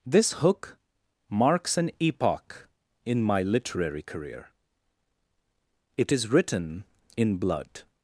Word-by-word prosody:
This 205 - +5
hook 180 +6 0 0.5
marks 175 +14 +2
an 170 -2 +1
epoch 165 -1 -1 0.4
in 120 0 0
my 100 -3 +2
literary 90 -8 -2
career. - - -12 1.5
It - - 0
is 125 -5 +1
written 95 - +1 0.3
in 110 -4 +2
blood. 90 - -4
115 Hz, 105 wpm, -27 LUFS, -, 1.5 s, This